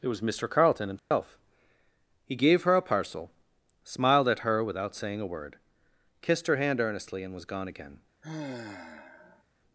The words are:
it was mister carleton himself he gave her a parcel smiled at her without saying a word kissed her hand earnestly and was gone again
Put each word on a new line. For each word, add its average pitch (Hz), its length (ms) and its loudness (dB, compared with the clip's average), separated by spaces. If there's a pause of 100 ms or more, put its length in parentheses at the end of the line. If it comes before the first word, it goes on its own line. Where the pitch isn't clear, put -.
it 143 60 -4
was 104 140 -2
mister 113 260 -2
carleton 139 420 4
himself - 480 -4 (880)
he 135 100 -6
gave 160 280 6
her 180 120 6
a 185 60 4
parcel 90 480 -2 (540)
smiled 131 440 4
at 113 120 2
her 110 240 0
without 98 320 -4
saying 104 260 -6
a 104 40 -6
word 78 320 -10 (640)
kissed - 260 0
her 160 80 4
hand 139 240 0
earnestly 101 440 -4
and 92 120 -10
was 87 100 -12
gone 95 220 -6
again 71 340 -14 (1700)